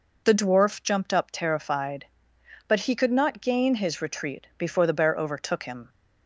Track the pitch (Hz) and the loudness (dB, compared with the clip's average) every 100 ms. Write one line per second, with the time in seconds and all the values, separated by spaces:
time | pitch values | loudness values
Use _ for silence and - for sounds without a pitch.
0 | _ _ - 214 196 185 208 - - 202 | _ _ 2 2 4 6 4 0 -2 -2
1 | 190 185 - - 170 151 - 143 139 139 | 2 0 -2 -4 -2 -2 -2 -4 -4 -8
2 | - _ _ _ _ - _ 214 226 240 | -14 _ _ _ _ -20 _ 0 0 0
3 | 247 254 294 - - 247 262 233 190 - | 2 2 0 -2 -2 0 0 0 -2 -4
4 | 160 - 151 131 _ _ 170 - 170 156 | -8 -6 -8 -8 _ _ -2 2 2 2
5 | 156 - 156 143 - 175 - 123 120 _ | 0 0 -4 -6 -6 -6 -6 -12 -16 _
6 | _ _ | _ _